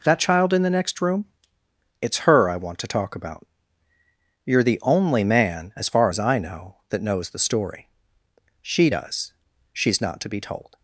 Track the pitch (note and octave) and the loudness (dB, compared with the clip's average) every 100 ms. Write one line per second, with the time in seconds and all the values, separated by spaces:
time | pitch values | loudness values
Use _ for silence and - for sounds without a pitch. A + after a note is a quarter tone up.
0 | D3+ E3 - F3+ F#3 F#3 F#3 F3+ F3 - | 2 2 2 2 2 2 2 -2 -4 -4
1 | F3+ F#3+ G#3 _ _ _ _ _ _ _ | -2 -2 -6 _ _ _ _ _ _ _
2 | A#2+ - - D3 F2+ F2 F2+ E2+ - A2+ | -6 0 6 6 4 -2 -8 -10 -4 -4
3 | F#2+ - E2 D#2 _ _ _ _ _ _ | -4 -8 -10 -14 _ _ _ _ _ _
4 | _ _ _ _ - B2+ A#2+ A2+ B2+ E3+ | _ _ _ _ 0 2 4 2 2 2
5 | F#3 B2 G2+ A#2 G2+ E2 F2 - - A#2 | 4 2 4 4 2 -2 -12 -10 -2 2
6 | A2+ F2+ A2 C3 E2 E2 F#2 _ _ G2 | 2 0 0 0 -2 -10 -16 _ _ -4
7 | G#2 F#2+ E2+ - - A#2 F#2 - _ _ | -2 -4 -4 -6 -2 -2 -2 -8 _ _
8 | _ _ _ _ _ _ - - E3 F2+ | _ _ _ _ _ _ -6 2 2 2
9 | - - - _ _ _ _ - A#2+ F#2+ | -6 -10 -10 _ _ _ _ -2 -2 0
10 | F#2+ - - G2+ - E2+ - _ | -2 -6 -8 -10 -8 -10 -12 _